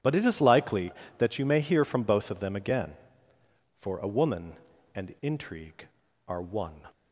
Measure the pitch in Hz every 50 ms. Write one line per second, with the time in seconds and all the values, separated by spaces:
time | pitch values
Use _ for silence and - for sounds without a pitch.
0 | - 131 143 190 220 247 214 - 156 127 120 143 147 - 113 98 87 87 - -
1 | - - - - 120 113 - - 135 139 147 156 147 - 180 156 143 - - 131
2 | 117 101 104 101 - - 101 90 101 95 98 101 95 - 127 127 87 78 73 -
3 | - - _ _ _ _ _ _ _ _ _ _ _ _ _ _ - 98 95 -
4 | 101 101 101 120 160 156 104 85 87 82 82 - - - _ _ _ _ _ 101
5 | 95 90 - _ - 147 156 143 - - 90 80 80 80 - - - _ _ _
6 | _ _ _ _ _ - 92 87 90 87 98 107 90 80 76 73 71 - _ _
7 | _ _